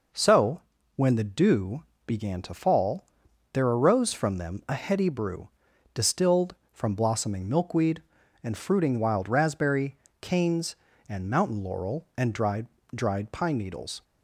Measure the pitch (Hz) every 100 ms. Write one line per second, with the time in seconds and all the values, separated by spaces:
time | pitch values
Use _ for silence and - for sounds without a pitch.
0 | _ - - 196 110 165 _ _ _ -
1 | 131 117 107 98 196 120 92 135 - _
2 | - 113 104 90 - - 185 143 95 165
3 | _ _ _ _ _ 135 127 120 151 247
4 | 233 - 107 95 85 95 - 139 - 202
5 | 185 123 104 87 - _ _ _ _ -
6 | - - 185 180 180 - _ - 107 101
7 | 113 113 - 95 92 147 175 165 160 160
8 | _ _ _ _ 120 107 - 196 156 120
9 | 110 104 98 127 156 143 147 139 139 -
10 | _ _ - 180 170 165 165 - _ _
11 | - 98 92 139 165 107 92 92 92 151
12 | - - 123 107 107 101 113 _ _ 120
13 | 110 98 107 - 170 135 95 85 - -
14 | _ _